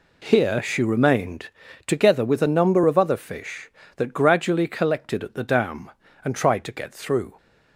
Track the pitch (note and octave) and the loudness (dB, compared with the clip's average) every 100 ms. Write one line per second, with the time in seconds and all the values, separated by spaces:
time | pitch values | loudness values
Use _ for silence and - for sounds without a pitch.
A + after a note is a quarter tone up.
0 | _ _ - A3+ A2+ A2+ - - A2+ A2 | _ _ 2 2 4 -2 -4 -2 0 2
1 | C#3+ B2 F#2 E2 - _ - - - D3 | 4 2 -2 -12 -16 _ -20 -16 -6 2
2 | G#3+ C#3+ A#2 C#3 D3 D#3 F3+ F#3 E3 D#3 | 2 2 0 0 2 2 2 4 4 2
3 | F3+ A#2+ - - - - - _ - - | 0 -2 -6 -14 -14 -16 -18 _ -20 -6
4 | B2 - C#3+ E3+ - E3+ E3+ - D#3+ D#3 | -6 2 2 2 0 -2 -2 -2 -2 -2
5 | - G#2 G#2+ - A#2+ B2+ F#2+ D#2 - _ | -4 -6 -6 -10 0 0 0 -8 -16 _
6 | _ _ C#3 - C#3+ G#2 - - C#2+ - | _ _ -8 -2 0 0 -6 -12 -14 -14
7 | - C3 F#2+ - _ _ _ | -4 -4 -4 -16 _ _ _